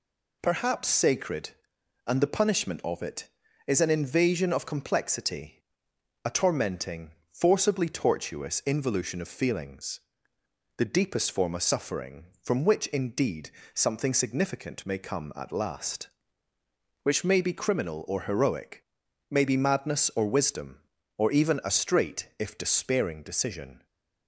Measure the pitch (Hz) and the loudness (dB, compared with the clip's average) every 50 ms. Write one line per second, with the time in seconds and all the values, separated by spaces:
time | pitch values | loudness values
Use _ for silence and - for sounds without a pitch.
0 | _ _ _ _ _ _ _ _ - 170 175 - - 247 247 - - - - - | _ _ _ _ _ _ _ _ 0 0 0 2 0 -2 -2 0 0 0 2 4
1 | - 151 135 - - - 82 78 78 - _ _ _ _ _ _ _ _ _ _ | 4 4 4 2 -2 -6 -6 -6 -6 -10 _ _ _ _ _ _ _ _ _ _
2 | _ 113 127 135 139 135 - - 214 214 202 - - 98 85 - - 85 87 - | _ 0 2 2 2 2 2 0 2 2 2 0 -2 -4 -6 -6 -4 -6 -6 -4
3 | 104 82 - - - _ _ _ _ _ _ _ _ - 139 151 165 156 156 156 | -6 -8 -8 -10 -14 _ _ _ _ _ _ _ _ 0 4 4 4 4 4 2
4 | 147 127 135 165 175 175 180 165 185 180 160 127 - - 160 143 - - - - | 0 0 2 4 4 4 4 2 0 0 0 -2 -2 -2 -6 -6 -2 0 -2 -2
5 | - - - - - - 90 73 76 76 _ _ _ _ _ _ _ _ _ _ | 0 -2 -6 -4 -4 -6 -6 -6 -10 -12 _ _ _ _ _ _ _ _ _ _
6 | _ _ _ _ _ 120 - - 190 185 165 139 113 98 92 87 - 92 85 82 | _ _ _ _ _ -4 -2 2 2 2 4 4 0 0 0 -4 -6 -8 -8 -8
7 | 82 78 - _ _ _ _ - - 175 196 185 - 214 185 190 180 156 - - | -10 -14 -18 _ _ _ _ 2 6 6 6 6 4 2 2 2 -2 -2 -2 2
8 | - 127 - - - - 80 73 71 71 - - _ 139 139 151 135 131 104 92 | 2 2 2 2 -2 -8 -8 -8 -6 -4 -4 -4 _ 0 -2 0 0 0 0 0
9 | 87 - - 90 85 - - - 139 127 110 85 73 69 67 69 - - - - | -2 -4 -6 -8 -8 -8 -4 -2 0 0 0 -2 -6 -10 -14 -12 -10 -10 -10 -12
10 | _ _ _ _ _ _ _ _ _ _ _ _ _ _ _ - 120 104 - 180 | _ _ _ _ _ _ _ _ _ _ _ _ _ _ _ -2 -2 2 2 0
11 | 202 196 - 113 - - - - 92 85 85 87 - - 139 - - - 92 76 | 0 0 -2 -2 -2 0 2 0 0 0 0 0 0 0 0 0 -2 -6 -6 -6
12 | 64 65 69 73 85 87 _ _ _ - 123 127 151 196 214 - - - - 135 | -8 -10 -14 -18 -20 -20 _ _ _ 0 0 2 4 4 2 2 0 -4 -2 -2
13 | 131 120 113 - 139 117 85 78 - - - - - - _ - - 120 110 107 | -2 -2 0 0 0 0 0 -4 -10 -14 -18 -20 -20 -10 _ 0 0 0 0 0
14 | - 135 131 - - 107 107 143 190 - - - - 82 - - - 98 98 95 | -2 0 2 0 0 0 0 -2 -2 -2 -2 -10 -10 -12 -12 -10 -6 -4 -4 -4
15 | - - 101 85 76 73 - - 69 - 76 95 107 95 71 71 - - - - | -4 -6 -6 -6 -6 -6 -8 -10 -8 -4 -2 -2 -2 -2 -4 -6 -6 -8 -6 -8
16 | - - _ _ _ _ _ _ _ _ _ _ _ _ _ _ _ _ _ _ | -12 -16 _ _ _ _ _ _ _ _ _ _ _ _ _ _ _ _ _ _
17 | _ 139 147 - - 180 196 190 175 185 170 - - - 196 156 101 85 78 78 | _ 0 0 2 2 2 2 2 2 0 -4 -2 0 0 0 0 0 -2 -4 -6
18 | - - 98 92 - - 101 104 135 123 85 67 - - - - _ _ _ _ | -4 -2 -4 -2 -2 0 2 2 2 2 2 -2 -8 -12 -20 -20 _ _ _ _
19 | _ _ _ _ _ _ 143 143 143 135 135 135 135 139 139 135 - 151 147 143 | _ _ _ _ _ _ 0 2 2 4 2 2 4 2 2 0 0 -2 0 0
20 | - - - 117 110 104 110 139 139 - - 80 73 67 67 - _ _ _ _ | 0 0 2 0 0 2 2 2 2 2 -2 -4 -10 -10 -14 -20 _ _ _ _
21 | _ _ _ - 107 107 143 143 156 156 151 139 - 101 - - - - 185 160 | _ _ _ 0 2 4 4 4 4 4 0 0 0 0 0 0 0 2 2 2
22 | 98 76 - - - - _ - 107 - - - 90 - - - - - 131 131 | 2 2 -4 -10 -12 -12 _ -6 -6 -6 -4 -6 -2 0 0 0 0 0 0 2
23 | 110 87 80 78 73 92 90 - - 123 92 85 71 67 64 - _ _ _ _ | 2 0 -4 -8 -10 -6 -2 -2 -2 -2 -4 -8 -12 -14 -16 -20 _ _ _ _
24 | _ _ _ _ _ | _ _ _ _ _